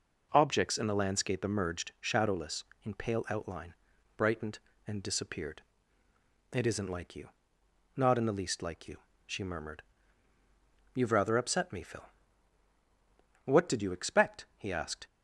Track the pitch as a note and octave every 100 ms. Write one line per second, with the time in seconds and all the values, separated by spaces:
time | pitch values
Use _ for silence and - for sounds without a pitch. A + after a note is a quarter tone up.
0 | _ _ _ C#3+ D3+ A2+ F#2 - A2 G2+
1 | G2 G2 - F#2+ G2 G#2 E2+ E2+ - _
2 | - A#2 G#2+ F#2 D#2 - - - A2+ G2+
3 | - A2+ - G#2+ - F2 E2+ - _ _
4 | _ - A2 A2 G#2+ - _ _ - G#2
5 | G2 - G#2+ - D2 - _ _ _ _
6 | _ _ _ _ _ B2+ A#2 G#2+ F#2+ F2
7 | E2+ D2 - _ _ _ _ _ _ -
8 | C3 A#2+ A2+ G2 F2+ - E2+ E2+ - -
9 | _ _ - - F#2+ E2 D2+ D2+ - _
10 | _ _ _ _ _ _ _ _ _ B2+
11 | A#2+ A2 G2 A2+ A#2+ F#3 - F#2+ - -
12 | - _ _ _ _ _ _ _ _ _
13 | _ _ _ _ - C#3+ - A#2 G2+ F2+
14 | - - G#3 - - _ G#2 E2+ D2 -
15 | - _